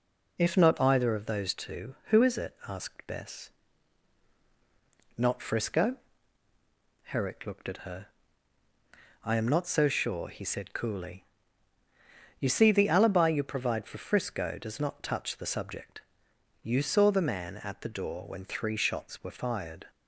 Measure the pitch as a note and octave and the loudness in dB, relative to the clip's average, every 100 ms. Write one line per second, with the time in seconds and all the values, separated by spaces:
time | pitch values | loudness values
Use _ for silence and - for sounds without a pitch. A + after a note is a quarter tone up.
0 | _ _ _ - F3 - E3 - C3+ C3+ | _ _ _ 0 2 8 6 8 4 4
1 | A#2+ G#2+ G#2+ G#2 F#2+ - - E2 G#2+ - | 2 0 -2 -2 -2 -6 -8 -8 -10 -14
2 | - G#3+ B3+ D3+ E2 _ - F#2+ - - | 4 6 6 2 -6 _ -8 -8 -8 -14
3 | - F#2+ F#2+ - - _ _ _ _ _ | -10 -8 -8 -14 -16 _ _ _ _ _
4 | _ _ _ _ _ _ _ _ _ _ | _ _ _ _ _ _ _ _ _ _
5 | _ - B2 - - A2+ - D#3 G#3+ C4 | _ 0 0 0 -2 -2 0 0 0 -2
6 | _ _ _ _ _ _ _ _ _ _ | _ _ _ _ _ _ _ _ _ _
7 | - B2+ G2 - G#2+ F#2+ - F#2 F#2 F2+ | -6 -4 -4 -6 -10 -8 -8 -8 -10 -10
8 | G2 _ _ _ _ _ _ _ _ - | -12 _ _ _ _ _ _ _ _ -20
9 | - _ A2 A2+ A#2 D#3 F3+ - D3 - | -20 _ -2 0 2 0 0 2 2 2
10 | A#2+ F2+ E2+ - G2 - G2 - A#2 G2+ | -2 -4 -8 -8 -8 -8 -8 -6 -4 -4
11 | E2+ F#2 _ _ _ _ _ _ _ _ | -8 -12 _ _ _ _ _ _ _ _
12 | - - - _ C3+ - A3 G3+ G3 E3+ | -20 -20 -20 _ -2 6 6 6 4 6
13 | A3+ F3+ E3 D3+ C#3 C3+ B2 A2 - - | 6 4 4 2 -2 -2 0 -2 -4 -16
14 | - G#3 - - F2 E2+ A2+ - D3 - | 0 0 0 -4 -4 -4 -8 -4 -4 -4
15 | - A2 - - G#2+ A2+ G2 G2 - - | -4 -4 -4 -8 -6 -6 -6 -10 -12 -20
16 | _ _ _ _ _ _ A2 B2 - G#3+ | _ _ _ _ _ _ -2 -2 0 4
17 | G3+ G3 D#3+ F#2+ F2 F#2+ G2+ G2 A#2 G#2 | 4 4 0 -2 -6 -8 -10 -8 -8 -4
18 | F2 E2+ G2+ F#2+ F#2+ - A2 G#2+ - D#2+ | -6 -6 -8 -10 -8 -6 -4 -2 -2 -4
19 | - - F2+ - B2+ A2 E2 E2 - _ | -8 -12 -12 -6 -4 -4 -6 -10 -16 _